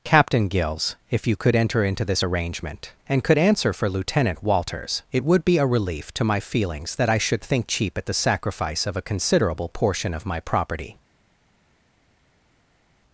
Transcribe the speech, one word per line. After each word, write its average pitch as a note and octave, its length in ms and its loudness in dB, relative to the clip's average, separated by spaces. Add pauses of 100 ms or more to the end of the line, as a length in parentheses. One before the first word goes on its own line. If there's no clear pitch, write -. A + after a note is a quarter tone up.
Captain C3+ 440 4
Gills, D#2+ 480 -2 (160)
if - 160 -2
you A2 80 2
could A#2+ 200 2
enter A2+ 300 2
into G2 180 -2
this F#2 200 0
arrangement, E2+ 720 -4 (120)
and C#3 160 0
could D3+ 160 4
answer E3+ 360 4
for G#2 160 -2
Lieutenant F#2+ 520 0
Walters, F#2+ 600 -2 (100)
it B2+ 140 -2
would E3+ 180 4
be F3+ 140 4
a C#3+ 80 2
relief G2 480 0
to A#2 100 -2
my G#2 160 2
feelings E2+ 560 -4
that A#2 140 0
I A2 80 2
should - 240 0
think A#2+ 260 -2
cheap - 300 -2
at - 80 -8
the G2 80 -4
sacrifice F#2 720 -2
of F#2+ 100 -4
a F#2 60 -2
considerable F#2 680 0
portion G2 460 -2
of D#2+ 120 -8
my E2+ 140 -4
property." - 560 -4 (2250)